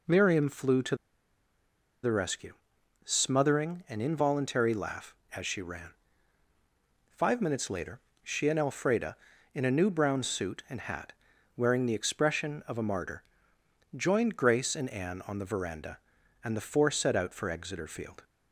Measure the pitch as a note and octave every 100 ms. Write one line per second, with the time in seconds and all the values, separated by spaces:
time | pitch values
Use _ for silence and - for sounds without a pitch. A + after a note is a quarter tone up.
0 | - F3 G3+ E3 C#3+ - C3 C3 B2 C3+
1 | _ _ _ _ _ _ _ _ _ _
2 | B2 G#2+ F2+ - - - _ _ _ _
3 | - - - C3 C#3+ D3 D#3 F3 - G#2+
4 | C3 D#3 C#3+ C#3+ C3+ B2+ A#2 A2 E2 -
5 | - _ _ - F2+ - F2 F2 E2 _
6 | _ _ _ _ _ _ _ _ _ _
7 | _ - F3 A#3+ F3+ C3+ - F#2 D#2+ -
8 | _ _ - - D3 D#3+ C#3+ - C#3 A2
9 | D#2+ - - _ _ D3+ B2+ C#3 G3+ E3
10 | C#3+ C3+ A#2+ - F#2+ - - B2 - D2
11 | - - _ _ _ - A#2+ B2 B2 G#2+
12 | - - D3+ D3+ D#3 D3 - A#2 A2 F#2+
13 | D#2 D#2+ _ _ _ _ _ _ _ C3+
14 | D#3 G#3 A#3 - B2+ A#2 C3+ D#3+ B2+ A2+
15 | F2+ F#2 - G2+ F#2+ G#2 F2 D#2+ D#2 -
16 | _ _ _ _ A#2+ A2 - D3 D3 -
17 | C#3 A2 F2+ - G2 E2 F2 F2+ D#2+ -
18 | D2+ - _ _ _